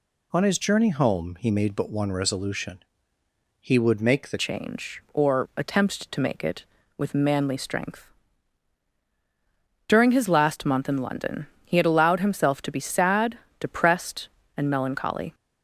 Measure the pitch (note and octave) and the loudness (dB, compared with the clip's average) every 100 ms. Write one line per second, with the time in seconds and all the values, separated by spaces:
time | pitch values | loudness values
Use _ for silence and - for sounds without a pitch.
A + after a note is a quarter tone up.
0 | _ _ _ E3 G3+ F3 - G#3 A3+ C#3+ | _ _ _ 0 0 0 0 2 2 4
1 | B2+ F#2 E2+ F2 A#2 G#2 G#2 G2+ - G#2+ | 2 2 -4 -4 0 2 0 -2 -4 -4
2 | G2+ F#2 F#2+ F#2+ G2+ G2 - F#2 _ _ | -4 -2 -4 -4 -4 -6 -8 -14 _ _
3 | _ _ _ _ _ _ - B2+ A#2 G#2+ | _ _ _ _ _ _ 0 2 4 2
4 | A2+ C#3+ - - - F#2+ - - - - | 2 2 -2 -6 -6 -6 -10 -12 -14 -16
5 | _ - C#3+ C3 - - C#3+ G3+ G3+ - | _ 0 2 2 -2 -6 -2 0 0 -2
6 | - - C3 - D#2 - _ _ _ - | -8 -4 -4 -2 -6 -6 _ _ _ -8
7 | C#3+ C#3+ C#3+ D3 C#3 C3+ - - - - | -4 0 0 0 -2 -4 -6 -6 -6 -14
8 | - _ _ _ _ _ _ _ _ _ | -20 _ _ _ _ _ _ _ _ _
9 | _ _ _ _ _ _ _ _ - G#3+ | _ _ _ _ _ _ _ _ 2 6
10 | B3 B3+ G#3 D#3+ D3+ - D3 C3 C#3 C#3 | 6 4 4 4 4 0 -2 0 0 -4
11 | B2+ - - - D3+ _ _ F3 E3 D#3+ | -4 -6 -6 -8 -12 _ _ 2 4 4
12 | D#3+ F3+ G3+ F#3+ D3 C#3 - C#3 - - | 4 2 0 2 0 0 -6 -8 -4 0
13 | F3+ G3+ A#3 A3+ _ _ - - E3+ F3 | 2 2 -2 -6 _ _ -10 2 2 2
14 | - - - _ _ - C#3+ C#3 C3 C3+ | -2 -14 -16 _ _ -4 -2 0 -2 -4
15 | - - E3 _ _ _ | -6 -6 -8 _ _ _